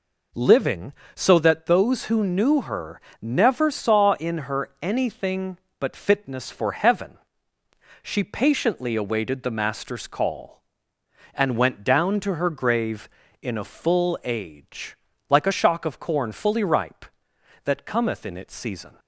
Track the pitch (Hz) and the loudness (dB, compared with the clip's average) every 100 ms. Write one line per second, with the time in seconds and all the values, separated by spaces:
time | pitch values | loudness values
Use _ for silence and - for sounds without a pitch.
0 | _ _ _ - 123 247 175 90 104 - | _ _ _ -2 6 6 4 -4 -8 -16
1 | - - - 175 160 160 - 175 226 262 | -20 -4 4 6 6 2 2 2 2 -2
2 | - 226 196 180 247 302 147 98 80 82 | -2 -2 0 0 2 0 -2 -8 -8 -14
3 | - - 113 131 233 247 311 - - 208 | -20 -12 -4 4 4 4 -2 0 2 4
4 | 202 185 165 165 135 139 - _ 170 240 | 4 2 -4 -6 -4 -4 -4 _ -4 -2
5 | 254 - 190 190 190 180 _ _ 135 - | -4 -4 -4 -4 -6 -10 _ _ -6 -4
6 | - 208 - 131 - - 107 - 220 226 | 0 0 0 -10 -10 -4 -4 2 2 2
7 | 76 - _ _ _ _ _ _ _ - | -8 -16 _ _ _ _ _ _ _ -20
8 | - - 190 - 294 285 254 - 123 110 | -6 -4 -4 0 2 2 -2 -2 -2 -2
9 | 101 110 110 131 123 110 107 107 - 123 | 0 -2 -2 -4 -4 -2 -2 -2 -10 -10
10 | - - 98 73 60 - _ _ _ _ | -10 -2 -2 -2 -14 -20 _ _ _ _
11 | _ _ - - 135 117 127 98 101 139 | _ _ -18 -2 0 2 2 0 2 2
12 | 175 208 202 156 175 143 127 117 113 107 | 2 0 -2 -2 -4 0 0 0 -2 -6
13 | - _ _ _ 131 110 101 - 165 180 | -12 _ _ _ -6 -6 -8 -4 0 2
14 | 180 170 123 120 87 73 71 - - - | 0 -4 -6 -6 -8 -16 _ -16 -16 -16
15 | _ _ _ 143 196 - 202 165 160 - | _ _ _ 2 2 2 2 2 -6 -6
16 | - 151 117 - 208 214 196 139 85 - | -2 -2 -2 -2 -2 0 0 0 -2 -14
17 | - _ _ _ _ _ - 139 - 226 | -20 _ _ _ _ _ -4 -4 -4 -2
18 | 233 101 104 87 95 - 117 95 76 - | -2 -4 -8 -12 -12 -8 -8 -8 -12 -20